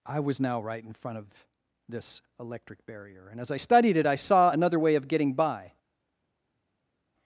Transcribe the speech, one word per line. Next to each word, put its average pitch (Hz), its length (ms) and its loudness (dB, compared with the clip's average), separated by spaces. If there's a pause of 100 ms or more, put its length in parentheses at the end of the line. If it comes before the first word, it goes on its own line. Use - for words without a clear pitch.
I 143 140 -6
was 143 200 -4
now 123 220 -2
right 113 220 -10
in 110 100 -16
front 113 240 -12
of 107 100 -14 (600)
this - 340 -12 (180)
electric 117 460 -16
barrier, 101 440 -18
and 113 100 -14
as 123 120 -10
I 143 60 -4
studied 233 420 4
it 151 100 4
I 143 80 2
saw 175 360 4
another 165 300 2
way 156 160 4
of 135 140 0
getting 147 240 0
by. 131 400 -4 (1500)